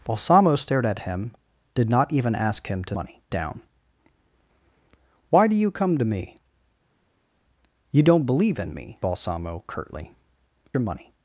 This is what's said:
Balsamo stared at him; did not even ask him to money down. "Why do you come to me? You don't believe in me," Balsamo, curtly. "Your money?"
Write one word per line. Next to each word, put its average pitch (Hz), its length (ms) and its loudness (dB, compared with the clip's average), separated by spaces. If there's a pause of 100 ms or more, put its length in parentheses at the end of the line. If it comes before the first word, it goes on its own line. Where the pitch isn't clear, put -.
Balsamo 170 520 4
stared 135 300 -2
at 107 140 -2
him; 98 360 -8 (400)
did 117 140 2
not 123 220 2
even 120 240 0
ask 107 320 -2
him 92 180 -4
to 101 100 -8
money - 380 -8
down. 82 320 -6 (1700)
"Why 202 180 6
do 214 80 0
you 208 160 0
come 185 260 0
to 120 80 0
me? 98 320 -4 (1500)
You 147 120 4
don't 160 240 4
believe 160 320 0
in 82 160 -8
me," 65 260 -16
Balsamo, 85 680 -4
curtly. - 460 -12 (600)
"Your 131 80 0
money?" 98 320 -8 (120)